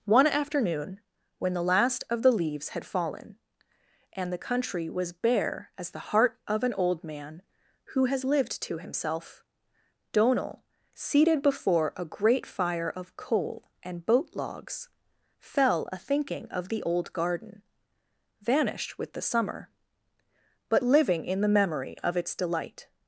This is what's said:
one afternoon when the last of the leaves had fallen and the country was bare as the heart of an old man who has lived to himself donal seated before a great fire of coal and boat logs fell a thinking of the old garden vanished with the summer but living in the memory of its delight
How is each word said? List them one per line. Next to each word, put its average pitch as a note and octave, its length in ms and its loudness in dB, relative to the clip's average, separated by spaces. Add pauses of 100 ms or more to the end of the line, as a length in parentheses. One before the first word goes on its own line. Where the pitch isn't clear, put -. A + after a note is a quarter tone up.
one A#3+ 200 6
afternoon G3+ 720 0 (380)
when F#3 160 -2
the F3+ 80 -2
last F#3+ 480 2
of A#3 140 -2
the C4 80 8
leaves D#3+ 380 -2
had E3+ 160 -6
fallen F#3 520 -4 (760)
and F3+ 200 -4
the F3 140 -8
country F3+ 420 -2
was F3+ 240 -4
bare A3 640 0
as F3+ 140 -10
the - 180 -12
heart A#3 380 4
of G#3+ 160 0
an B3 100 0
old F3+ 300 0
man D#3 400 -10 (500)
who C4 120 2
has C4 200 -2
lived C4+ 380 0
to D#3+ 160 -6
himself D#3+ 640 -6 (680)
donal G#3+ 520 2 (320)
seated D4+ 480 2
before F3+ 520 2
a F3+ 100 -6
great A3 420 2
fire F3 420 -2
of - 260 -8
coal - 540 -2 (140)
and F3 220 -8
boat B3 280 4
logs - 560 -8 (480)
fell G#3 540 2
a F3+ 60 -8
thinking C#4 520 -2
of F3+ 200 -6
the A3 120 -4
old E3+ 320 -2
garden E3+ 480 -4 (800)
vanished - 560 -2
with D3 160 -8
the - 80 -6
summer - 480 -4 (1000)
but A3+ 160 2
living B3 440 4
in F#3+ 160 -2
the G#3 80 2
memory E3+ 560 0
of F3 100 0
its F3 220 -4
delight E3+ 520 -4 (200)